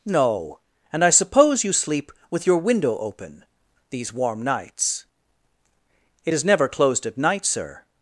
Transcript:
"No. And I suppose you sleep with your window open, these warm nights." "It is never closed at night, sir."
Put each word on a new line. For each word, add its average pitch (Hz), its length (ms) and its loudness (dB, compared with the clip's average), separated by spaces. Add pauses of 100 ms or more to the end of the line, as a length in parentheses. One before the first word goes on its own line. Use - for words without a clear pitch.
"No. 113 540 0 (320)
And 165 140 2
I 175 60 4
suppose 277 520 4
you 196 100 -2
sleep 147 380 -4 (200)
with 170 160 -2
your 180 100 4
window 165 400 0
open, 95 480 -10 (460)
these 120 200 -8
warm 117 300 -4
nights." - 640 -4 (1200)
"It 165 80 -2
is 156 140 -2
never 170 240 2
closed 135 360 0
at 113 140 -8
night, 175 260 -2
sir." 76 380 -6 (200)